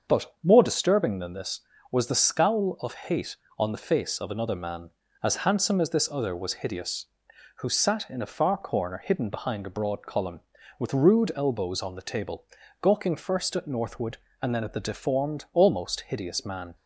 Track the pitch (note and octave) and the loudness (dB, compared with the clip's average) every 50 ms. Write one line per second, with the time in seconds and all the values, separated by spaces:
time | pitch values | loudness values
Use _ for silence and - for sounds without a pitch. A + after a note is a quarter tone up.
0 | _ - D3+ - - - _ _ - E3 G#3 B3 G#3 - - - - F3+ G3 G#3 | _ 2 2 2 2 -6 _ _ 6 8 10 10 8 6 0 0 2 4 4 4
1 | F3 B2+ G2 F#2 F2 F2 F2 F#2+ F#2+ - - - _ _ _ _ _ _ - B2+ | 2 0 -2 -4 -6 -6 -8 -8 -8 -10 -10 -12 _ _ _ _ _ _ 0 0
2 | A#2 - B2+ - - - - - D#3+ G3+ A3+ G#3+ G3 F#3 - - - A#2 - - | 2 2 2 2 2 2 2 2 2 2 2 2 0 -2 -4 -4 -8 -8 -8 -10
3 | - - F3 C3 - - - _ _ _ _ - A2 G#2+ G#2+ - - - E3+ C#3 | -4 -2 -2 -2 -2 -6 -12 _ _ _ _ -2 -2 -2 -2 -6 0 0 0 0
4 | F2+ - - - - F#2+ G#2 A2 A#2+ - G2+ F2+ F2 E2+ E2+ E2+ E2+ E2+ _ _ | 0 -2 -6 -6 -4 -4 -4 -4 -2 -2 -2 -4 -4 -6 -6 -8 -10 -14 _ _
5 | _ _ _ _ - A2 - - - F3+ G#3 G3 - - G3+ F#3 E3 D3 - D3+ | _ _ _ _ -2 -2 -2 2 2 2 2 2 0 0 2 0 0 2 0 0
6 | - - C#3+ C#3 A#2 F#2+ F2 F2 F#2+ F2 - - - B2 G#2+ F2 F2 - - - | 0 0 -2 -4 -2 -2 -2 -4 -6 -6 -6 -6 -6 -4 -4 -4 -6 -6 -8 -8
7 | - _ _ _ _ _ _ - - - _ - - B2 - - - G3 G#3+ G#3+ | -10 _ _ _ _ _ _ -20 -20 -20 _ -8 -4 -2 0 2 2 2 0 0
8 | - - C3+ B2+ G#2+ - - - D#3 F3 G3 G3 - - - G#2 F2+ F2+ F#2 F#2 | -4 -8 -6 -6 -6 -6 0 0 2 2 2 0 -2 -2 0 0 0 -2 -6 -8
9 | - - C#3+ B2+ A#2+ G2+ - - - - A2+ G2+ G2 G2 F2+ G#2+ G#2+ G#2 G#2 - | -2 -2 -2 0 0 -4 -4 -6 -4 -4 -4 -4 -6 -8 -4 -2 -2 -2 -2 -4
10 | - - - G#2+ F#2+ F2+ E2+ D#2 _ _ _ _ - - - _ B2 - - C3+ | -8 -4 -2 -2 -2 -2 -6 -10 _ _ _ _ -20 -20 -6 _ -4 0 2 6
11 | C3+ F3+ A3 A#3 A#3 F#3 - C#3 C#3+ C#3 B2 G#2+ F#2+ F2+ F#2 - G2+ F#2 F#2 F#2 | 8 8 8 6 4 0 -2 -2 -2 -2 0 0 -4 -4 -4 -6 -6 -8 -8 -10
12 | - - - A2+ G2 - - - _ _ - _ - - _ _ - F#3 G#3 G#3 | -10 -6 -6 -4 -4 -4 -8 -10 _ _ -20 _ -20 -20 _ _ 2 2 2 4
13 | - F#3 D#3 - - - F#3+ F3 - - - F3+ - D3+ C3 A#2 A#2 G#2+ - - | 0 -4 -4 -2 -4 -4 -4 -2 -2 -2 -4 -4 -4 -4 -4 -4 -4 -4 -4 -6
14 | A#2+ A2+ A#2 _ _ _ _ _ - B2+ A#2+ A#2 A2+ G#2+ - A2+ - A2+ G#2 - | -6 -6 -6 _ _ _ _ _ -4 -2 -2 -2 -4 -4 -6 -6 -4 -4 -8 -4
15 | - C#3+ C3 C3+ C#3 D3+ D3+ C#3+ - _ _ E3+ F#3 G3+ B2 F2+ F2+ - - - | -2 0 0 0 0 -2 -4 -8 -10 _ _ 6 6 6 4 0 -4 -6 -8 -10
16 | - - C3 A2 F#2+ F2 - - - G2+ F#2+ F#2 F2+ F2 E2+ _ _ | -6 -8 -6 -6 -6 -6 -6 -6 -6 -6 -8 -8 -8 -12 -14 _ _